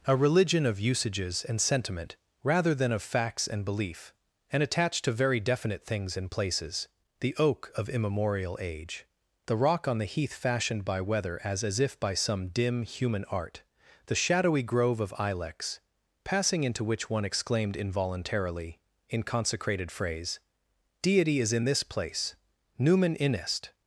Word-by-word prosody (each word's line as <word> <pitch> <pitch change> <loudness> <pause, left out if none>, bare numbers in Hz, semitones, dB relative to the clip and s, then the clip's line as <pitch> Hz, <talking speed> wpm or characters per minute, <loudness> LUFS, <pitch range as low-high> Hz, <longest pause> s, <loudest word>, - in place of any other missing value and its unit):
A 135 0 +6
religion 165 +3 +6
of 110 -5 +1
usages 100 -6 0
and 115 -3 0
sentiment 105 - 0 0.3
rather 165 +4 +4
than 130 -4 +1
of 110 -5 -1
facts 115 +1 0
and 105 -2 -4
belief, 100 -3 -5 0.4
and 140 +2 +3
attached 170 +3 +1
to 135 - +3
very 130 +1 +3
definite 115 -2 -1
things 100 -5 -4
and 95 0 -6
places, 95 -3 -2 0.3
the 125 +4 -1
oak 150 -3 +2
of 110 -1 -2
immemorial 105 -5 -1
age, 85 -2 -8 0.4
the - - +1
rock 165 +7 +3
on 125 -4 +1
the 105 -3 -3
heath 145 - -2
fashioned 120 -4 -1
by 95 -1 -2
weather 95 -3 -2
as 100 0 -2
as 105 +1 0
if 140 -1 +1
by 100 -4 -1
some 95 0 +1
dim 120 +6 0
human 110 -2 -2
art, - - -6 0.5
the - - -1
shadowy 175 -5 +4
grove 120 0 +2
of 105 -3 -3
ilex, 95 -6 -4 0.4
passing 190 -4 +2
into 120 -4 -1
which 110 0 -2
one 110 -2 0
exclaimed 105 +1 0
involuntarily, 90 -3 -3 0.3
in 115 - -1
consecrated 105 -5 -1
phrase, 85 +1 -4 0.6
Deity 175 -7 +5
is 115 -2 +2
in 115 0 +2
this 140 +2 +3
Place! - - -3 0.4
Numen 170 +4 +5
Inest! 140 -6 -1
110 Hz, 155 wpm, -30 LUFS, 95-135 Hz, 0.6 s, A